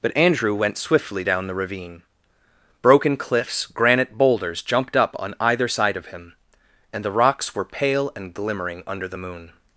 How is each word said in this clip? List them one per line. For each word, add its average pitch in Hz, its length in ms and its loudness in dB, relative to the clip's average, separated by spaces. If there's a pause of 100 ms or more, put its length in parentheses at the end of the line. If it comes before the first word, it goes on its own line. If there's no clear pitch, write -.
But 123 140 -2
Andrew 135 400 2
went 104 220 0
swiftly 104 460 0
down 92 260 0
the 92 60 -6
ravine. 92 500 -8 (760)
Broken 139 360 6
cliffs, - 480 -4
granite 120 520 2
boulders 101 440 2
jumped 131 340 -2
up 123 240 2
on 98 200 -8
either 120 280 0
side 104 300 0
of 87 100 -12
him, 87 260 -16 (600)
and 107 100 -6
the 101 80 -2
rocks 120 420 2
were 101 120 -4
pale 139 500 -2
and 95 180 -10
glimmering 92 540 -6
under 95 200 -6
the 92 100 -10
moon. 87 360 -12 (240)